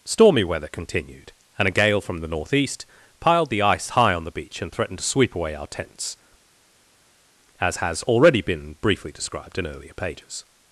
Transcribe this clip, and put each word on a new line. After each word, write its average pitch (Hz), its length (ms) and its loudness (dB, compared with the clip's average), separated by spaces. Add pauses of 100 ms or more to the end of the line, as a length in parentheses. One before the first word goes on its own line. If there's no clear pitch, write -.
Stormy 185 400 6
weather 82 240 -4
continued, 73 640 -8 (280)
and 98 80 2
a 92 40 2
gale 104 300 2
from 87 180 -6
the 80 80 -8
northeast 82 600 -4 (320)
piled 165 320 2
the 104 100 0
ice 98 280 2
high 110 260 4
on 82 80 -6
the 80 80 -10
beach - 320 -12
and 87 100 -8
threatened 98 280 -6
to - 60 -8
sweep 131 300 0
away 80 180 -4
our 73 140 -10
tents, - 480 -12 (1400)
as 90 160 0
has 85 280 -6
already 123 360 6
been 76 400 -6
briefly 92 300 -2
described - 480 -10
in 85 80 -4
earlier 71 280 -14
pages. - 500 -10 (260)